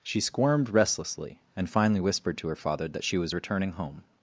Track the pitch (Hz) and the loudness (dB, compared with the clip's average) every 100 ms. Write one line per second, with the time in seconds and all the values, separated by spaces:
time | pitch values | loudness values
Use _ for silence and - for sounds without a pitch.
0 | - 110 - - 139 147 123 107 101 - | -4 -4 -2 0 2 2 4 4 4 0
1 | 80 - 78 - _ - 87 107 107 101 | -6 -10 -10 -12 _ -6 0 4 4 4
2 | 92 - - 80 82 78 78 76 82 87 | 2 0 -2 -2 -4 -4 -2 -2 -4 -4
3 | - 92 82 85 - 101 95 85 76 73 | -2 -2 0 -4 -2 -2 -2 -4 -10 -10
4 | - _ | -20 _